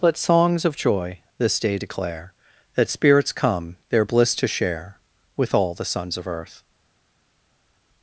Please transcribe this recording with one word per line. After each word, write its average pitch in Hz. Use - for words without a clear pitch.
Let 170
songs 170
of 156
joy 90
this 117
day 101
declare 90
That 120
spirits 143
come 90
their 113
bliss 117
to -
share 87
With 131
all 92
the 95
sons 90
of 90
earth." 85